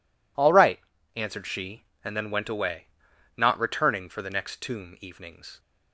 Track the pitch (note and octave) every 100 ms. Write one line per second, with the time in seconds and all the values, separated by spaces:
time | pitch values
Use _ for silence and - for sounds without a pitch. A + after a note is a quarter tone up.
0 | _ _ _ - C#3+ F#3 D3 F2+ _ _
1 | _ A2+ G#2+ G#2 F#2 - F#2 A2 _ _
2 | A2 G#2+ G#2+ G#2 G#2 G#2+ F#2 E2+ _ _
3 | _ _ _ - A#2 - A#2 - D3+ G#2
4 | F2+ - F#2+ G2 - - - A2+ F2+ F2
5 | F#2+ F2 F2 F2 - - _ _ _